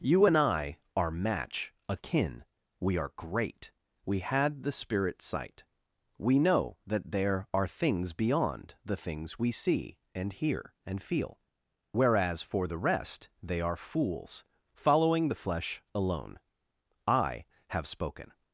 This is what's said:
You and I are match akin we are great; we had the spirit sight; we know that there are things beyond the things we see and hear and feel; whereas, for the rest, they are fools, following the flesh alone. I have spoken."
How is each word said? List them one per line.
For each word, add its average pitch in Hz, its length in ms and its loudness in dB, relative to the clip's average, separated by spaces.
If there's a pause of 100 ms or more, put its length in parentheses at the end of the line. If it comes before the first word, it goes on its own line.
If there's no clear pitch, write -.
You 175 220 6
and 165 140 8
I 80 400 2 (180)
are 85 160 2
match 87 640 -4 (160)
akin 92 560 -2 (340)
we 92 180 0
are 73 200 -2
great; 95 540 -6 (340)
we 98 140 0
had 139 440 -2
the 143 80 -2
spirit 98 500 -2
sight; - 440 -6 (520)
we 131 220 4
know 147 380 2 (100)
that 98 240 -2
there 98 420 0
are 95 140 2
things 90 460 0
beyond 110 600 -2 (100)
the 104 100 -2
things 80 420 -8
we 120 140 0
see 110 460 -2 (180)
and 95 160 -2
hear - 420 -4 (120)
and 98 180 -4
feel; - 380 -4 (500)
whereas, 101 500 4
for 92 240 -2
the 82 120 -4
rest, - 500 -4 (160)
they 87 160 -2
are 85 160 0
fools, - 720 -4 (280)
following 160 540 4
the 120 80 0
flesh - 460 -4 (120)
alone. 82 460 -2 (680)
I 85 380 0 (280)
have 80 140 -2
spoken." - 460 -8 (220)